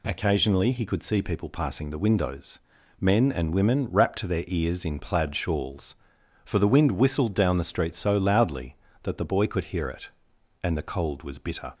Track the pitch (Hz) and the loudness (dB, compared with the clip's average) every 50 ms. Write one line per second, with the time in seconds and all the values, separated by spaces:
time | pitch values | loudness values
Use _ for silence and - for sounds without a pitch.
0 | - - 95 - - 104 101 101 - 107 98 92 95 120 131 120 110 - 98 85 | -4 -6 -6 0 2 2 2 4 4 2 2 4 2 2 0 -2 -2 -2 -4 -4
1 | - - 107 101 92 - 85 78 - 78 - - 82 69 67 - 80 73 73 76 | -2 0 0 0 0 -2 -4 -4 -6 -10 -6 -4 -4 -4 -4 -6 -6 -6 -4 0
2 | 95 107 113 92 78 64 67 71 - - - - _ _ _ _ _ _ _ _ | 2 2 2 2 2 -2 -4 -10 -12 -12 -14 -14 _ _ _ _ _ _ _ _
3 | 92 95 95 110 127 139 - 90 85 78 82 95 98 107 127 143 135 107 87 98 | 2 2 4 4 4 2 2 0 -2 0 2 2 4 4 2 2 0 2 4 4
4 | 113 - - - - 87 87 82 - - 95 85 82 82 87 90 - 82 73 73 | 4 4 2 -6 -4 -2 -2 -4 -2 -2 -2 0 0 0 -2 -2 -4 -4 -4 -4
5 | - - - 85 80 73 71 - - - 82 73 67 67 69 67 - - - _ | -4 -2 -2 -2 -2 -2 -4 -6 -4 -2 -2 -2 -4 -6 -10 -12 -14 -14 -14 _
6 | _ _ _ _ _ _ _ _ _ - - 101 98 104 120 143 156 135 98 90 | _ _ _ _ _ _ _ _ _ -2 2 2 4 6 6 6 6 4 4 4
7 | 127 131 - - 127 110 95 - 95 90 92 90 82 - - - 82 82 - - | 2 2 4 0 0 0 2 2 2 4 4 2 0 -2 -2 -2 -2 -2 -4 -2
8 | - 104 101 101 95 98 101 110 120 85 73 65 64 64 - _ _ _ _ _ | 0 0 0 2 2 2 4 4 2 2 0 -8 -10 -12 -16 _ _ _ _ _
9 | - 95 - - 87 78 95 95 104 104 - 98 - - - 87 73 65 - - | -8 -6 -4 -4 -4 -2 0 0 0 0 -2 -4 -4 -4 -6 -4 -4 -4 -8 -10
10 | - - _ _ _ _ _ _ _ _ _ _ - 90 82 76 - - - 95 | -16 -20 _ _ _ _ _ _ _ _ _ _ -2 -2 -2 -2 -4 -4 -4 -2
11 | 85 78 71 65 - 71 67 - _ 85 80 - - 67 - _ | -2 -2 -4 -6 -8 -12 -12 -8 _ -8 -8 -6 -10 -12 -14 _